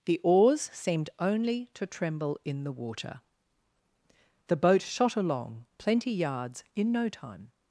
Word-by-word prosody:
The 170 -1 +1
oars 215 - +7
seemed 165 -3 -2
only 230 +6 0
to 200 - -6
tremble 155 -5 -4
in 140 -1 -6
the 145 - -5
water. 120 -3 -9 1.3
The 175 - +3
boat 185 +2 +6
shot 240 +6 +1
along, 125 - -3
plenty 235 +3 +1
yards 130 - -4
in 215 +3 +1
no 235 -1 +1
time 215 - -13
175 Hz, 140 wpm, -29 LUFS, 145-220 Hz, 1.3 s, oars